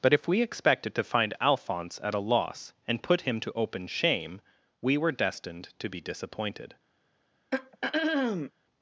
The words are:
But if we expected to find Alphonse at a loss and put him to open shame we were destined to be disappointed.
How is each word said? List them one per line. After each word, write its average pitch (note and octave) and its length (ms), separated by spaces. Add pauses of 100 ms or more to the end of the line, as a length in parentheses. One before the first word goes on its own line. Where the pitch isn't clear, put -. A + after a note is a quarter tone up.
But E3 120
if - 140
we G3 140
expected - 540
to A#2+ 80
find A2+ 360
Alphonse F#2 600
at G#2+ 140
a G#2 40
loss G#2 540 (140)
and A#2 160
put F3 180
him A2+ 200
to - 120
open G#2+ 340
shame F#2 540 (420)
we C3+ 140
were D#3+ 140
destined F#2 640
to - 100
be F#2 140
disappointed. - 720 (2000)